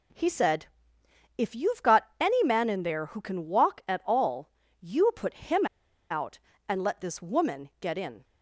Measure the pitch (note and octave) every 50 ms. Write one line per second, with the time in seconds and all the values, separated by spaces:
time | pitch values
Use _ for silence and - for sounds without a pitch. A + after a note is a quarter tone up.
0 | _ _ _ - D#4+ F4 - - G3 D#3+ D#3 D#3 - _ _ _ _ _ _ _
1 | _ _ _ _ _ _ _ - A#3 - - A3+ D4 G#4+ A#4+ - - B3+ A3 A3
2 | - _ _ _ D#4 F#4+ A#4+ B4+ A4 C#4 A3 A3+ A#3 A3+ G3+ F#3+ F3 E3+ D#3 D#3
3 | D#3 D3+ - A3 - - F#3+ F3+ D#3+ D#3 F3+ A3 D4 G4 - - _ - F#3 F3
4 | _ - A3+ C4 A#3+ D3 B2 B2+ D3+ _ _ _ _ _ _ _ - E3 G3 D4
5 | G4 A#4 G4 - G3+ - - - - - D#4 G4 F#4 - _ _ _ _ _ _
6 | _ _ E3 D#3 C#3 A2 - - _ _ _ _ _ - G3 F#3+ F#3 G3+ G3+ _
7 | F#3 F3 - - F3+ E3 G#3+ D#4+ F4 A3+ C#3+ C3+ C#3 C#3+ _ _ - F3 D#3+ F3+
8 | F#3+ C#3 A#2 F#2+ - _ _ _